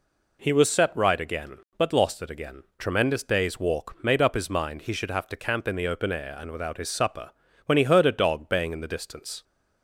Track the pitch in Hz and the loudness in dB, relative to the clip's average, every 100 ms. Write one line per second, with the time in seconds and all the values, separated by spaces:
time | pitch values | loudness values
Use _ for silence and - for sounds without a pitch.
0 | _ _ _ _ 143 143 147 - 165 - | _ _ _ _ 2 4 4 4 2 4
1 | 101 87 80 85 71 67 _ _ 165 143 | 2 2 -2 -6 -8 -16 _ _ 2 4
2 | 92 - 78 76 69 65 _ _ 101 92 | 2 0 -12 -10 -12 -14 _ _ -2 0
3 | 127 139 - 101 92 - 90 80 - - | 0 -2 0 0 0 -2 -2 -2 -4 -6
4 | 113 135 139 113 87 92 78 76 - 107 | 0 2 2 0 -2 -2 -2 -6 -8 -6
5 | 98 95 - - - 117 110 92 87 87 | -4 -6 -6 -8 -4 -2 -2 -2 -2 -2
6 | 98 85 69 69 82 82 82 - 82 - | -2 -4 -6 -12 -12 -8 -8 -8 -8 -2
7 | 117 - - _ _ _ - 147 131 180 | -2 -2 -16 _ _ _ 0 2 6 6
8 | 151 110 92 76 76 92 82 80 78 80 | 4 4 2 2 -2 -2 0 -4 -6 -8
9 | - - - - _ _ _ _ | -8 -14 -14 -14 _ _ _ _